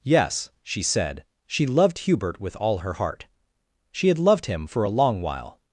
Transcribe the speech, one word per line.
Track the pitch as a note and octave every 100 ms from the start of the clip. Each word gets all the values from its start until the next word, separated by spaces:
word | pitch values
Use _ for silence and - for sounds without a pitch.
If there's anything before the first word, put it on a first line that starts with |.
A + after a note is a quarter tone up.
Yes, | B2+ D#3 E2 - - _
she | - G#2
said, | F#2 F2+ D#2 C#2 _ _
she | _ - C#3
loved | C3+ F#3+ E3+
Hubert | - D3+ F#2 -
with | F#2+
all | - G#2+ F#2+
her | F#2
heart. | - F2+ - - _ _ _ _ _ _
She | - F#3
had | D#3+
loved | F3+ G#3 -
him | E2+
for | D#2 B2
a | G#2
long | A2 C#3 G2+
while. | E2+ C#2 A#1+ - _